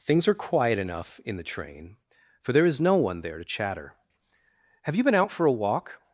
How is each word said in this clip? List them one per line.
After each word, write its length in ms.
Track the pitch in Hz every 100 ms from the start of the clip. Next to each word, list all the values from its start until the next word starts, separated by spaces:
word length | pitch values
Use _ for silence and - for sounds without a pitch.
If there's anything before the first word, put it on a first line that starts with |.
Things 240 | - 160 190
are 200 | 208 -
quiet 320 | 160 120 104
enough 400 | 92 85 85 -
in 120 | - 95
the 140 | 80
train, 460 | - 73 71 85 104 _ _ _ _
for 120 | -
there 120 | 131
is 160 | 170 139
no 140 | 170
one 260 | 190 107 87
there 160 | 85 80
to 80 |
chatter. 480 | 87 - 101 82 71 _ _ _ _ _ _ _ _ _
Have 120 | -
you 80 | 180
been 180 | 262 202
out 100 | 202
for 160 | - 160
a 60 |
walk?" 480 | 120 101 131 - - _